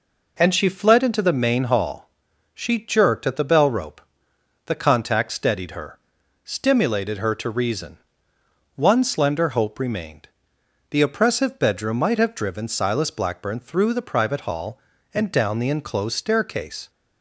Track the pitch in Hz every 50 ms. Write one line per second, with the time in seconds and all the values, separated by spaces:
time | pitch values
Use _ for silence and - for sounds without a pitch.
0 | _ _ _ _ _ _ _ - 170 185 180 - 202 185 185 - - 214 226 240
1 | 262 247 214 - 185 180 156 127 120 117 120 127 131 120 127 110 87 73 71 -
2 | - _ _ _ _ _ _ _ _ _ _ - - - 240 220 226 - - 220
3 | 202 135 110 - - 139 123 - 147 135 165 156 147 139 120 98 78 76 _ -
4 | _ _ _ _ _ _ _ _ _ _ _ _ _ - 160 - - 147 127 117
5 | 110 - 113 107 117 - - - - 127 104 92 92 85 - 85 76 76 - _
6 | _ _ _ _ _ _ _ _ _ - - - - 269 277 247 180 123 107 101
7 | 98 98 107 95 107 110 110 - - 123 104 120 123 120 110 92 85 73 80 _
8 | _ _ _ _ _ _ _ _ _ _ _ _ _ _ _ - 135 180 226 254
9 | 247 - - - 147 143 147 156 170 156 101 123 110 107 - - 135 123 113 92
10 | 82 78 76 73 - _ _ _ _ _ _ _ _ _ _ _ _ _ - 147
11 | 147 143 - - 214 240 233 - 269 254 - _ 139 113 101 90 107 110 113 120
12 | 151 202 233 220 226 226 226 - 107 98 87 110 110 117 - - 101 98 107 131
13 | 160 - - - 98 87 90 _ - 98 107 123 _ - - 180 208 226 240 240
14 | 240 - - 123 110 107 139 143 - - 85 82 85 107 107 _ _ _ _ _
15 | _ _ - 123 220 185 - 135 110 101 107 113 120 131 147 156 143 - - 101
16 | 101 113 - - - - 220 226 214 - - 107 78 78 - - - _ _ _
17 | _ _ _ _